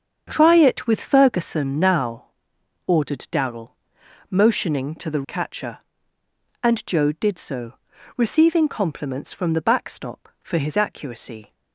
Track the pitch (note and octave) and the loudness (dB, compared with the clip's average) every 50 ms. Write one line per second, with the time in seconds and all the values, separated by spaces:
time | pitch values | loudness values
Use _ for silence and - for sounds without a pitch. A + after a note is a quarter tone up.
0 | _ _ _ _ _ - - - D4+ E4 E4+ E4+ D#4+ C4 - - - - A3+ - | _ _ _ _ _ -8 2 4 6 6 8 8 6 6 4 0 -2 -2 -2 -2
1 | - - - C4+ C#4 - - F3+ - - - D#3 C#3 C#3 C3+ D3+ F3+ F#3+ F#3 D3+ | 0 2 4 6 6 6 4 0 -6 -2 -4 -2 -2 -2 0 0 2 2 2 2
2 | C3 A#2 A#2 - _ _ _ _ _ _ _ _ _ _ _ _ _ - F3+ D#3+ | 0 -4 -6 -10 _ _ _ _ _ _ _ _ _ _ _ _ _ 0 0 0
3 | C#3+ - D3 B2+ - _ - D3+ C3+ B2+ A#2 A#2 A2+ A#2+ _ _ _ _ _ _ | 0 -2 -6 -8 -8 _ -4 -4 -4 -4 -6 -10 -16 -16 _ _ _ _ _ _
4 | _ - - - - _ F3+ F#3 G#3 A#3 G#3+ - - - D3+ C#3 C3 C#3+ D#3+ - | _ -20 -20 -20 -12 _ 0 4 4 4 2 2 -2 -2 -2 -2 -2 -6 -8 -8
5 | - E3 C#3+ C#3+ C3+ - - F3 F3 - - - - A#2+ A2 - _ _ _ _ | -8 -4 -4 -4 -6 -6 -6 -8 -8 -8 -8 -10 -10 -10 -12 -12 _ _ _ _
6 | _ _ _ _ _ _ _ _ _ _ _ _ - A#3 A#3 A3 - - F#3 D#3 | _ _ _ _ _ _ _ _ _ _ _ _ 0 0 0 0 -4 -2 0 2
7 | D3 D3 D3+ _ - G#3 F3+ - - - C#3 B2 A#2+ A#2 - _ _ _ _ - | 2 0 0 _ -2 -2 -2 -4 -10 -8 -8 -8 -8 -10 -14 _ _ _ _ -20
8 | - - - - A#3+ - - - D#4+ E4 - E4 D#4 D4 - - G3+ D#3+ - - | -20 -14 -2 -2 -2 0 4 4 4 4 4 2 0 0 0 -2 -2 -2 -2 -4
9 | D#3 C3+ C3 C#3 D3+ - - - F#3+ E3 D#3+ D#3 - A3+ A#3+ - _ - - - | -6 -6 -6 -6 -8 -10 -8 -4 -2 0 0 0 2 2 0 0 _ -8 -12 -10
10 | - B2 - _ _ - _ _ _ - - D#3+ C#3 D3+ - G#3 G#3 - _ - | -10 -10 -12 _ _ -20 _ _ _ -4 -4 -2 -2 -2 -2 -2 -2 -2 _ -12
11 | - B2+ A#2 - - - A#2+ A2 G#2 _ _ _ _ _ | -10 -10 -10 -10 -12 -12 -14 -14 -16 _ _ _ _ _